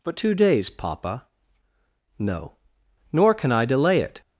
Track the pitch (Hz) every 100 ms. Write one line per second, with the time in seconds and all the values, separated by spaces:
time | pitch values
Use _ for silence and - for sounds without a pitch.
0 | - 165 220 196 208 131 92 - 87 76
1 | 87 120 _ _ _ _ _ _ _ _
2 | _ - 101 85 76 _ _ _ _ _
3 | _ 151 214 220 135 117 117 135 165 175
4 | - - _